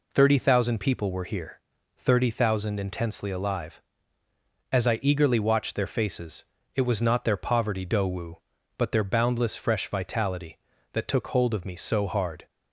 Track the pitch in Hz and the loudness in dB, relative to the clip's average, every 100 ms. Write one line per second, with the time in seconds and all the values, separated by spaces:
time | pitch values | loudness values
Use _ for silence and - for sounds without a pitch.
0 | _ - 139 143 - 123 117 113 - 120 | _ 4 4 4 4 2 2 0 0 0
1 | 98 90 90 98 80 - _ _ _ _ | -2 -4 -4 -6 -8 -16 _ _ _ _
2 | - 123 123 - 117 110 107 104 98 - | 2 2 2 0 0 2 -2 -4 -4 -2
3 | 113 - 101 92 101 95 78 - _ _ | -4 -2 -4 -2 -2 -4 -8 -16 _ _
4 | _ _ _ _ _ _ _ 127 117 113 | _ _ _ _ _ _ _ 2 2 2
5 | 139 143 143 120 104 113 - - 95 - | 0 2 4 4 2 0 0 -4 -2 0
6 | 107 - 85 - - _ _ - 123 107 | -2 -2 -8 -10 -14 _ _ -2 0 2
7 | 117 123 - 101 - 120 107 95 90 110 | 2 2 0 -2 0 0 0 -4 0 0
8 | 95 90 85 85 _ _ _ - 120 110 | 0 -2 -8 -12 _ _ _ -4 0 0
9 | 98 117 120 120 120 - - 107 - 98 | 0 2 2 2 0 0 0 0 -2 -4
10 | 90 117 101 90 82 - _ _ _ 117 | -4 -2 -2 -4 -8 -16 _ _ _ -6
11 | - 127 - 127 123 107 90 90 - 110 | -2 -4 0 0 2 0 -4 -6 -2 0
12 | 101 104 90 78 - _ _ | 0 -2 -4 -6 -18 _ _